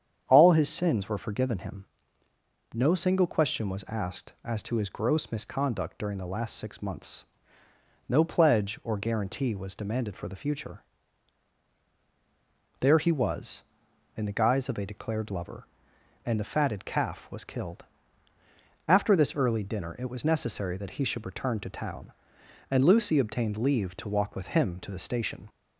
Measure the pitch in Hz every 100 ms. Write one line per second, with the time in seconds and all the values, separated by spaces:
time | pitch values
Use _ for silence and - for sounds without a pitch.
0 | _ _ _ 131 175 156 143 - 175 117
1 | 95 104 - 107 131 104 95 98 - _
2 | _ _ _ _ _ _ _ 117 135 180
3 | 185 185 180 - 147 - 104 95 - 110
4 | 92 - - _ 123 113 - 117 101 -
5 | 113 151 - 120 - - 139 98 80 _
6 | 104 98 92 98 117 - 107 - 101 92
7 | - - - _ _ - - _ _ _
8 | - 127 160 - 160 113 101 - - 107
9 | 117 113 98 - 131 98 95 - 101 120
10 | 113 - 101 98 143 143 - 90 _ _
11 | _ _ _ _ _ _ _ _ _ _
12 | _ _ _ _ _ _ _ _ 131 151
13 | 170 151 101 85 - - _ _ _ _
14 | _ - 104 104 113 135 127 110 98 101
15 | - 110 110 95 85 - - _ _ _
16 | _ _ - 110 107 156 143 101 - -
17 | 110 92 - 107 - 127 92 90 - _
18 | _ _ _ _ _ _ _ _ - 190
19 | - 180 143 - 127 113 98 107 85 -
20 | 127 120 156 160 117 - 95 92 98 -
21 | 131 - 95 - 131 113 95 - 104 87
22 | - _ _ _ - - _ 135 139 226
23 | - 151 113 - 113 104 131 135 92 -
24 | - 104 98 98 - 165 117 90 - 92
25 | - 123 110 - 107 _ _